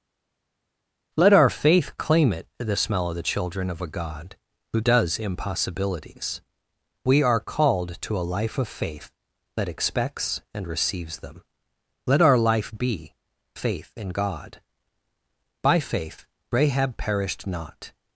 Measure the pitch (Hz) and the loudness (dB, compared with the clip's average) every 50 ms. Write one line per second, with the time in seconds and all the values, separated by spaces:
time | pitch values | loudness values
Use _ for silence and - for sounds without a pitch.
0 | _ _ _ _ _ _ _ _ _ _ _ _ _ _ _ _ _ _ _ _ | _ _ _ _ _ _ _ _ _ _ _ _ _ _ _ _ _ _ _ _
1 | _ _ _ - 170 202 202 175 143 120 - - - 151 175 185 143 - - - | _ _ _ 4 6 8 8 8 8 6 4 2 4 4 4 4 2 -2 -8 -10
2 | - - 156 170 156 117 90 82 - _ _ _ 120 107 101 - - - 107 92 | 0 2 4 4 4 4 2 0 -6 _ _ _ -4 -2 -2 -2 0 0 0 0
3 | 90 87 85 85 82 - - 104 92 87 87 95 92 92 87 80 92 80 - 92 | 0 0 -2 -4 -4 -4 -2 -2 -4 -2 -2 -2 -2 -4 -4 -4 -6 -6 -6 -6
4 | 82 80 76 76 80 - - _ _ _ _ _ _ _ - 113 107 120 120 120 | -6 -6 -8 -10 -12 -14 -18 _ _ _ _ _ _ _ -4 0 2 4 4 4
5 | 98 85 - - 110 101 90 - - 101 92 - - - 82 - 98 101 92 82 | 4 0 -2 -4 -4 -4 -4 -4 -4 -4 -4 -4 -4 -4 -2 -2 -2 -2 -2 -4
6 | - - - - - - - - _ _ _ _ _ _ _ _ _ _ _ _ | -6 -12 -14 -10 -10 -10 -10 -10 _ _ _ _ _ _ _ _ _ _ _ _
7 | _ 127 135 147 143 123 120 110 - - - - 156 135 104 90 90 87 87 - | _ 4 4 4 4 4 2 0 0 -4 0 2 4 4 4 2 -2 -4 -6 -10
8 | - - 110 95 87 87 90 98 110 110 - - 98 - - - 101 85 76 71 | -4 -2 -2 -2 0 -2 0 -2 -2 -2 -2 -2 -4 -4 -4 -6 -6 -6 -6 -10
9 | - - _ _ _ _ _ _ _ _ _ - 101 90 80 - - - - 123 | -14 -18 _ _ _ _ _ _ _ _ _ -4 -4 -4 -4 -4 -6 -4 -2 -2
10 | 120 139 _ - - - - - _ _ - 107 95 85 85 - - - - 90 | -2 -2 _ -6 -6 -6 -6 -8 _ _ -8 -8 -6 -4 -4 -4 -4 -4 -4 -6
11 | 85 80 - - - 73 73 80 _ _ _ _ _ _ _ _ _ _ _ _ | -8 -8 -10 -12 -12 -14 -14 -18 _ _ _ _ _ _ _ _ _ _ _ _
12 | _ 123 135 156 175 151 131 120 113 113 113 113 107 - - - 123 127 107 82 | _ 0 2 4 6 6 6 6 4 4 2 0 -2 -4 -6 -4 -2 -2 -2 -4
13 | 80 - _ _ _ _ _ _ _ _ _ - - 120 98 80 - _ _ 120 | -6 -14 _ _ _ _ _ _ _ _ _ -4 -2 -2 -2 -2 -8 _ _ -8
14 | 107 92 87 98 101 101 87 78 - 73 - - _ _ _ _ _ _ _ _ | -8 -4 -2 -2 -2 -2 -2 -6 -10 -14 -18 -20 _ _ _ _ _ _ _ _
15 | _ _ _ _ _ _ _ _ _ _ _ _ - 135 165 170 - - - 95 | _ _ _ _ _ _ _ _ _ _ _ _ 2 2 2 2 0 0 -2 -2
16 | 80 80 - - - _ _ _ _ _ - 120 151 147 131 139 135 135 117 - | -2 -4 -10 -16 -20 _ _ _ _ _ 2 2 2 2 2 0 0 -2 -2 -4
17 | - - 104 101 98 98 - - - 98 90 82 80 76 - _ - - _ _ | -2 0 0 0 0 -2 -4 -6 -6 -4 -4 -4 -6 -10 -12 _ -20 -20 _ _
18 | _ _ _ | _ _ _